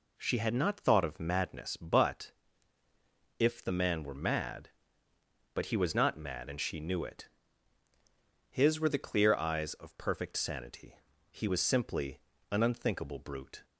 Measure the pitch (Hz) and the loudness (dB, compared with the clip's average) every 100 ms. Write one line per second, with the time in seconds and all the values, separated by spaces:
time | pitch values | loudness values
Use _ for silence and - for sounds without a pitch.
0 | _ _ - 120 110 120 175 - - 107 | _ _ -2 0 0 0 0 0 6 6
1 | 80 - 82 92 92 65 - - 82 127 | 4 -2 0 0 0 -4 -10 -10 2 4
2 | 82 - - _ _ _ _ _ _ _ | 4 -2 -16 _ _ _ _ _ _ _
3 | _ _ _ _ 117 - - 90 90 82 | _ _ _ _ 0 2 -4 0 0 0
4 | 71 69 87 127 64 55 - _ _ _ | -4 -4 -2 -2 -4 -10 -16 _ _ _
5 | _ _ _ _ _ - 87 110 87 110 | _ _ _ _ _ -6 -2 0 2 2
6 | 131 - 73 62 62 76 - 80 78 90 | 0 0 -8 -8 -8 -6 -6 -4 -2 -2
7 | 73 - - _ _ _ _ _ _ _ | -2 -10 -20 _ _ _ _ _ _ _
8 | _ _ _ _ _ - 147 156 156 139 | _ _ _ _ _ 2 2 4 0 -2
9 | - 107 107 104 82 80 78 - 82 - | -2 4 4 4 0 -2 -2 -8 -14 -6
10 | - 90 85 - - 69 60 - - - | -4 -2 -4 -4 -4 -6 -8 -16 -20 -20
11 | _ _ _ - 107 90 - 127 117 - | _ _ _ -4 -2 0 2 0 0 -2
12 | 69 67 _ _ _ 104 117 117 120 92 | -2 -8 _ _ _ 2 2 2 -2 -2
13 | 71 71 71 69 67 - _ | -6 -8 -6 -8 -8 -18 _